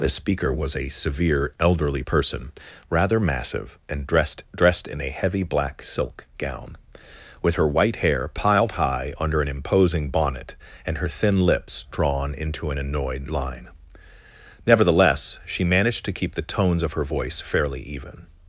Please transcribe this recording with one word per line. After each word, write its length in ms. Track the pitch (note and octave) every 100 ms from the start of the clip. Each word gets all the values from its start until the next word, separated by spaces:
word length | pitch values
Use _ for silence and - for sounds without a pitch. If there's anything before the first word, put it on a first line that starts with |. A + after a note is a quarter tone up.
The 80 | C#2
speaker 420 | - - F#2 C#2+
was 240 | C2 C#2+
a 120 | C#2 C2+
severe, 640 | - D#2+ C#2 E2+ C#2+ C#2+ -
elderly 420 | E2+ E2+ D2 C#2
person, 540 | C2 D#2+ - A#1 C2 - - - -
rather 300 | E2 G2 A2
massive, 580 | F#2 B1+ - G1+ G1+ - -
and 180 | C#2+ C#2
dressed 380 | E2 D2+ - - -
dressed 320 | F2 E2+ -
in 140 | D2
a 80 | C#2
heavy 340 | - F#2+ G2
black 400 | F2 D2 C#2 -
silk 420 | - - B1+ - - -
gown, 400 | C#2+ A#1+ - - - - - - - -
with 140 | E2+ E2
her 120 | D#2
white 300 | D2 G#2+ A2
hair 320 | E2+ C2+ C2
piled 380 | - G2+ G2+ A2 -
high 300 | D2 B1+ C#2 C#2
under 220 | D#2+ D#2
an 80 | C#2+
imposing 640 | C#2 C2 F#2+ F2+ D#2+ C#2+
bonnet 460 | E2 D2 B1 - - - -
and 140 | - D#2+
her 100 | E2+
thin 340 | - G#2 G2
lips 420 | F2+ - - -
drawn 500 | - - D2+ C#2 C#2
into 340 | C#2+ D#2 D#2 D#2+
an 80 | C#2+
annoyed 540 | C#2 C#2+ C2+ C2+ C#2
line. 380 | D2+ C2 B1 - - - - - - - - - - -
Nevertheless, 720 | A2+ F2+ E2 F2+ C#2 - - -
she 160 | -
managed 420 | F2 F2+ A2 -
to 80 | -
keep 220 | F2+ E2+
the 180 | - -
tones 300 | - F#2 E2+
of 100 | D#2+
her 120 | E2
voice 360 | C#2+ C#2+ B1+ -
fairly 420 | - E2 D2 C#2
even. 440 | C2+ C#2+ C2+ - - -